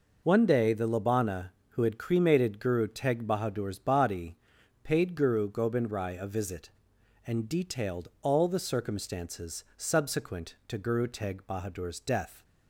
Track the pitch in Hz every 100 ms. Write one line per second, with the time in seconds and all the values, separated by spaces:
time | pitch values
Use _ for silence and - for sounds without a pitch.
0 | _ _ 160 208 226 135 110 110 113 117
1 | 107 123 110 92 92 _ _ - 113 110
2 | - 175 170 143 120 104 127 120 107 -
3 | 135 120 110 107 110 101 98 92 - 139
4 | 127 92 85 - _ _ _ _ - 156
5 | 180 160 139 113 104 107 117 120 117 101
6 | 92 90 101 107 98 85 - _ _ _
7 | _ _ - 117 113 165 180 127 101 87
8 | 87 _ 143 143 175 180 - 123 117 104
9 | - 95 107 - 85 - - _ - 160
10 | 143 147 - 90 80 - - 110 117 117
11 | 120 - 104 95 - 95 98 90 90 82
12 | - 117 85 - _ _